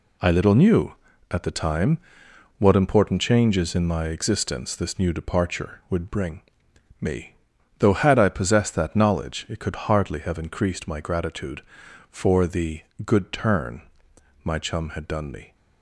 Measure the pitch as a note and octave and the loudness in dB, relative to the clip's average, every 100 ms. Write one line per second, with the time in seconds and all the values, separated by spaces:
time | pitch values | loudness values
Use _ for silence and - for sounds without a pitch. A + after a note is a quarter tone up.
0 | _ _ F#2 E2+ G2+ G#2+ G3+ D3+ - - | _ _ 2 4 4 6 6 4 0 -10
1 | _ _ _ F2+ D#2+ - E2 D#2 G#2 E3 | _ _ _ -6 -6 -4 -4 0 0 -2
2 | _ - - - _ _ G2 G2 F#2+ G#2+ | _ -20 -20 -20 _ _ 6 6 4 2
3 | G2 F2+ - A#2+ A#2 F#2+ E2+ F2+ F2 E2 | 2 0 2 4 4 2 0 -2 -2 -2
4 | D#2+ D#2+ - G2+ - C2 C2+ - E2+ - | -4 -4 -2 -2 -2 -8 -8 -8 -8 -2
5 | F2+ E2 - F2+ F2 - - - _ F#2 | -2 -2 -2 0 0 -4 -10 -14 _ -6
6 | E2+ G#2+ F2+ D#2 _ _ _ _ _ _ | -4 -6 -6 -8 _ _ _ _ _ _
7 | - A#1+ - _ _ _ _ _ G#2 F#2+ | -8 -8 -12 _ _ _ _ _ 2 4
8 | D3+ B2+ G2 - F#2 G#2+ G2+ - D#2+ G#2+ | 4 4 4 2 0 2 0 -4 -2 2
9 | G#2+ F2 - - - A2+ G#2 - - G#2 | 2 0 -6 -12 -14 -8 -8 -6 0 0
10 | F#2+ D2+ F2+ D#2+ D#2+ - G2 F2 - D2+ | 0 -6 -6 -6 -8 -2 -2 -2 -8 -10
11 | - E2+ E2 - C#2 D2 _ - - - | -4 -4 -4 -8 -12 -12 _ -20 -20 -20
12 | _ - G2 F#2 F2 F2+ E2 D#2 _ - | _ -2 2 4 2 0 -4 -8 _ -14
13 | G#2+ G#2+ F#2 - A2+ F#2+ A#1+ A1+ - _ | 0 0 0 -4 0 0 -2 -12 -20 _
14 | _ _ _ _ E2 D#2 - E2+ D#2+ D#2+ | _ _ _ _ -6 -6 -4 -6 -6 -10
15 | D#2 D#2+ D2 A#1 - _ _ _ | -8 -8 -8 -14 -18 _ _ _